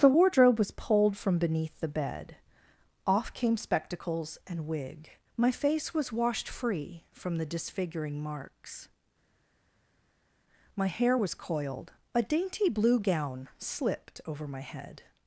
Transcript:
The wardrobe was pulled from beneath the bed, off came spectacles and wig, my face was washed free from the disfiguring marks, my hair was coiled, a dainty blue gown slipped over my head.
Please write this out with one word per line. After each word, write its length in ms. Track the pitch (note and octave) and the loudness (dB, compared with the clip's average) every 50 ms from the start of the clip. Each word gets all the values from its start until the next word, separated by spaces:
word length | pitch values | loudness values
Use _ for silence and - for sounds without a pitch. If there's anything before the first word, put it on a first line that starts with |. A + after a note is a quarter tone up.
The 160 | - C4+ C4 | 8 8 8
wardrobe 420 | D#4+ F4+ F#4+ - C4+ B3+ B3+ A#3 | 8 6 6 8 8 8 8 6
was 140 | G#3+ G3+ - | 4 0 -2
pulled 460 | - - - - A3 G#3 G#3 G#3 G3+ | -2 -14 0 2 4 4 4 4 2
from 200 | - - G3+ F3+ | 0 0 0 2
beneath 440 | E3+ E3+ D#3+ D#3+ D#3+ D#3+ D#3+ _ - | 2 2 0 0 0 -2 -4 _ -6
the 60 | - | -6
bed, 500 | D3+ D3 D#3+ C#3+ C3 - - - - D#3 - _ _ _ _ _ _ _ _ _ _ _ _ _ | -4 -2 -4 -4 -4 -6 -8 -12 -14 -18 -20 _ _ _ _ _ _ _ _ _ _ _ _ _
off 280 | - F#3+ G#3+ A#3 - - | 2 2 2 0 -4 -6
came 240 | - A#3+ A3+ A#3 | -2 0 0 0
spectacles 800 | G#3 - _ F#3 D#3+ - - - - - F3+ E3 E3 D#3 - - - _ | 0 0 _ 0 0 0 -4 -12 -8 -4 -4 -4 -4 -4 -6 -12 -16 _
and 180 | - F3 E3+ D3+ | -8 -6 -6 -4
wig, 440 | D3+ D#3+ D3+ C3+ C3+ D3 D3+ D#3 - - _ _ _ _ | -4 -4 -4 -4 -8 -12 -14 -18 -20 -20 _ _ _ _
my 160 | - A#3+ B3+ | 2 2 2
face 420 | B3+ - - C#4+ D#4 D#4 - - - | 2 2 0 2 2 0 -2 -4 -4
was 160 | D#4+ C#4 - | -4 -4 -2
washed 380 | A3+ A3+ A#3 A#3+ A3 - - | -2 -2 0 0 -2 -4 -8
free 560 | - - - - A#3 G3+ D#3+ D3 C#3 E3+ E3 _ _ | -8 -8 -4 -2 -2 -2 -2 -4 -8 -12 -16 _ _
from 240 | _ - - F#3 E3+ | _ -8 -6 -4 -2
the 80 | E3 E3 | -2 -2
disfiguring 800 | D3 E3+ D#3+ - - - - F#3 E3+ - E3 D#3 D3 D3 D3 D3+ | -2 -4 -6 -6 -6 -6 -6 -6 -4 -4 -6 -6 -4 -6 -6 -6
marks, 640 | D3+ D3 C#3+ - - _ _ - - - - - - _ _ _ _ _ _ _ _ _ _ _ _ _ _ _ _ _ _ _ _ _ _ _ _ _ _ _ _ _ _ _ _ _ _ _ _ _ | -6 -6 -8 -10 -12 _ _ -20 -18 -16 -16 -18 -20 _ _ _ _ _ _ _ _ _ _ _ _ _ _ _ _ _ _ _ _ _ _ _ _ _ _ _ _ _ _ _ _ _ _ _ _ _
my 100 | G3 F#3+ | -2 -2
hair 320 | F#3+ - - A#3+ B3 B3+ | -2 0 2 2 4 4
was 160 | B3+ G#3+ F3 - | 2 0 -2 -4
coiled, 600 | - - - E3+ D3+ D3 C#3 C3+ B2+ E3+ - - _ _ _ _ | -10 -6 -4 -2 -2 -2 -4 -6 -8 -10 -14 -20 _ _ _ _
a 80 | A#3+ | -2
dainty 480 | A3 - D4+ E4 F#4 F#4 - - G#4 | 0 2 0 0 0 -2 -2 0 0
blue 320 | E4+ G#3 G#3 G#3 A#3 B3 A#3+ | 0 2 4 4 4 4 4
gown 480 | G3 G3 E3+ D#3 D3+ C#3 B2+ B2+ - - - | 2 0 0 0 -2 -4 -6 -10 -12 -14 -16
slipped 600 | _ - - - - C#4+ G#3+ D3 - _ - _ - - | _ -12 -12 -8 -2 -2 -2 -2 -2 _ -20 _ -12 -10
over 220 | - D3+ C#3 D3+ C#3+ | -8 -8 -6 -6 -8
my 100 | C3+ C3+ | -8 -10
head. 440 | C3+ - - C3+ - - C#3+ - - _ _ _ _ | -10 -10 -10 -10 -12 -12 -16 -18 -20 _ _ _ _